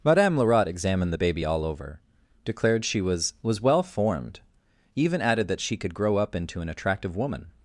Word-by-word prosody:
Madame 170 +4 +6
Lerat 115 -5 +5
examined 90 0 -1
the - - -2
baby 85 -1 0
all 80 0 -1
over, 75 0 -8 0.4
declared 115 0 +1
she 110 -1 0
was 90 -2 0
was 115 -1 -1
well 135 +7 +5
formed, 105 - -3 0.5
even 170 +6 +1
added 115 -1 +2
that - - -2
she - - -2
could 85 - -6
grow 105 +2 +1
up 105 -2 -1
into 85 0 -6
an 85 - -7
attractive 95 +2 -3
woman. 115 -6 -4
100 Hz, 190 wpm, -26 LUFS, 85-115 Hz, 0.5 s, Madame